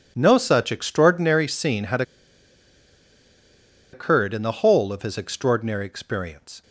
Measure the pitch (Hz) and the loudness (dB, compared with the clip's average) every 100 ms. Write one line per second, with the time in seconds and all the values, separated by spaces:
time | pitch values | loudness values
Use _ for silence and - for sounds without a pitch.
0 | _ 117 156 247 - 131 - 113 - - | _ 2 4 4 4 2 2 -8 -4 4
1 | 160 175 165 156 147 - 160 107 104 127 | 4 4 0 0 -2 -4 -4 -4 -4 -4
2 | 127 _ _ _ _ _ _ _ _ _ | -4 _ _ _ _ _ _ _ _ _
3 | _ _ _ _ _ _ _ _ _ - | _ _ _ _ _ _ _ _ _ -12
4 | - 151 101 107 110 - 220 185 98 101 | 0 0 0 -4 -6 0 4 4 2 -6
5 | 107 101 98 - 131 117 113 104 98 - | -8 -8 -10 -4 0 0 -2 -6 -8 -12
6 | - 104 87 73 - - _ | -8 -8 -8 -14 -20 -20 _